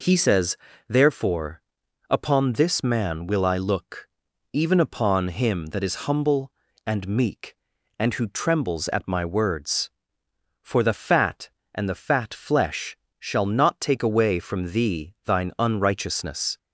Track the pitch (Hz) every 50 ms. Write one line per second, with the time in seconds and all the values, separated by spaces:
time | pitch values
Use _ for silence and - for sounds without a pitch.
0 | - 175 185 170 - 135 104 95 90 87 - _ - - - - _ _ 104 127
1 | 139 151 - - - 98 87 82 78 76 78 - _ _ _ _ _ _ _ _
2 | _ _ 135 - - - 143 135 135 131 113 120 156 175 - - - 123 120 113
3 | 104 87 80 80 85 87 104 98 95 92 92 92 95 98 101 90 _ _ - -
4 | - _ _ _ _ _ _ _ _ _ - 147 160 170 185 180 160 - - -
5 | 117 104 95 95 92 92 85 92 127 113 101 87 78 78 82 101 95 92 - -
6 | - - 143 147 147 147 143 135 135 - _ _ _ _ _ _ _ 110 107 104
7 | 92 95 101 117 127 101 - _ - - _ _ _ _ _ _ _ _ _ -
8 | 107 120 107 - 120 101 _ - - 165 165 160 127 92 85 80 73 - - 98
9 | - - 92 90 87 85 87 107 110 101 85 76 69 - - - - - _ _
10 | _ _ _ _ _ _ _ _ _ _ _ _ _ - - 127 110 113 107 -
11 | - - 180 151 110 87 - _ - - _ _ _ _ - - 104 95 90 -
12 | - - 147 131 113 - - - - - 147 143 101 76 - - - - - _
13 | _ _ _ _ - - - 113 101 101 107 123 147 165 - _ - - 139 -
14 | - 113 107 113 110 107 92 87 - - 104 92 90 87 87 113 120 110 90 78
15 | 78 85 _ _ _ - 101 90 92 90 - - 117 117 110 101 98 98 101 -
16 | - - - - - 80 76 - - - - _ _ _